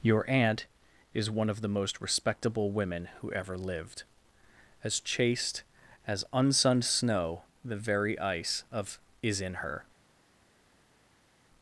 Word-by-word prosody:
Your 110 -1 +5
aunt 115 -4 +4 0.5
is 110 -1 0
one 110 0 0
of 105 +1 -3
the 110 - -2
most 100 -1 -1
respectable 110 -3 +1
women 90 -4 -2
who - - -7
ever 95 -1 -4
lived, 95 0 -7 0.8
as - - +1
'chaste 120 0 +1 0.5
as 100 -2 -1
unsunned 130 -2 +6
snow 105 -10 +2 0.2
the 115 -4 -6
very 105 0 0
ice - - -1
of - - -5 0.2
is 105 -4 +1
in 95 -2 -5
her!' - - -6
110 Hz, 125 wpm, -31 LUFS, 100-115 Hz, 0.8 s, unsunned